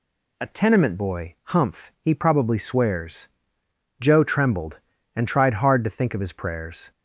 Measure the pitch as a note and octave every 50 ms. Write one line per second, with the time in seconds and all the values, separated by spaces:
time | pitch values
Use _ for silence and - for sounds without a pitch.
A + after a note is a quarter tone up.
0 | _ _ _ _ _ _ _ _ A#2+ - _ - G3+ A3 A3+ G3+ D#3+ A2 F2 F#2+
1 | G2+ G2 F2+ F2 E2 E2 _ _ _ - - F3+ C#3+ F#2+ - - - - _ _
2 | _ D#3+ D#3 - - E3 D#3 D3 B2+ A2 A#2 G#2 - - - B2+ A#2+ A2 F#2+ E2+
3 | E2 E2+ - - - _ _ _ _ _ _ _ _ _ _ _ _ _ _ _
4 | A#2+ C#3 D3+ D#3 D3+ - - D3 C#3 B2+ G#2+ F2 D#2 D#2 - - _ _ _ _
5 | _ _ _ A2+ A#2+ - - C#3 C3+ C3+ A2+ G2 C3+ C3+ C3+ B2+ A2 - - -
6 | C3 A2+ - G2+ G2 F2+ - - - F2+ E2 E2 D#2+ E2 E2 - - - _ _